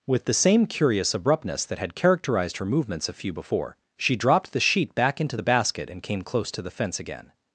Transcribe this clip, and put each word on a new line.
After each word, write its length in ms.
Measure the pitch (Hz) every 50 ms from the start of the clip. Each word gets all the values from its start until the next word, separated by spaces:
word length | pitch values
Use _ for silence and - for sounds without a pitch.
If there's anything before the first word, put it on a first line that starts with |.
| _
With 180 | - 131 120 _
the 80 | 127 117
same 320 | - - 180 208 233 220
curious 480 | - - - 156 131 110 98 90 - -
abruptness 500 | 101 87 135 156 156 - 90 73 69 -
that 140 | - 101
had 160 | 82 92 90 -
characterized 640 | - - 180 185 170 - - 120 95 90 87 -
her 100 | - 104
movements 440 | 98 123 165 147 107 87 80 - -
a 40 | -
few 200 | - - 98 82
before, 420 | - - - 110 92 71 62 - _ _ _ _
she 180 | - - - 131
dropped 380 | 104 113 127 156 185 - - -
the 80 | 120
sheet 340 | - - - 202 151 - _
back 240 | - 120 135 - -
into 160 | 160 - -
the 80 | 113
basket 480 | 113 123 123 123 107 - - - 76 -
and 140 | 87 90
came 200 | - - 107 95
close 300 | 92 - - 117 101 -
to 100 | - -
the 140 | 90 90 -
fence 240 | - 117 92 - -
again. 320 | 92 80 76 62 - 67 _ _ _ _